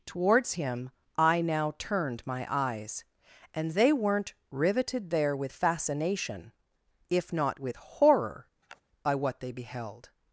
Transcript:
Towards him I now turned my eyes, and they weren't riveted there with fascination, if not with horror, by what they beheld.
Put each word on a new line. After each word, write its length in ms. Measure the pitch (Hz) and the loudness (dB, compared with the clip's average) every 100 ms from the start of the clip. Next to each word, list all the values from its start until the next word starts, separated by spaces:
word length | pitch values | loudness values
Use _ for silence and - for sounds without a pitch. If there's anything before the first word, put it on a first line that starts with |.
Towards 480 | - 180 180 233 247 | -10 0 4 4 2
him 400 | - 139 123 127 _ _ - | -4 -4 -4 -8 _ _ 4
I 240 | 160 170 | 4 4
now 320 | 170 156 151 - | 2 0 -2 -4
turned 460 | - 202 143 117 | -4 -2 -2 -4
my 220 | - 127 123 | -6 -6 -2
eyes, 560 | 143 135 110 107 - - _ _ - - | -2 -2 -4 -8 -12 -14 _ _ -20 -10
and 180 | 160 160 | -4 -2
they 220 | 165 254 | 4 4
weren't 400 | 294 208 202 196 _ _ | 4 2 0 -2 _ _
riveted 600 | 135 165 214 254 254 180 | 0 2 2 -2 -6 -2
there 240 | 165 147 | 0 2
with 180 | 139 139 | 0 -6
fascination, 1000 | - 170 165 - 143 165 196 - 98 110 _ _ _ _ _ _ | 0 0 0 -2 -2 -2 -2 -6 -8 -12 _ _ _ _ _ _
if 240 | 175 - | -2 0
not 280 | 165 139 - | -2 -2 -2
with 180 | 131 - | -8 -8
horror, 720 | - - 294 254 113 - - _ _ - _ _ | -16 4 6 6 2 -8 -20 _ _ -20 _ _
by 120 | 147 | -2
what 260 | 139 139 - | 0 -2 -4
they 120 | 127 | -10
beheld. 580 | 127 120 131 110 110 - _ _ | -10 -10 -10 -10 -14 -20 _ _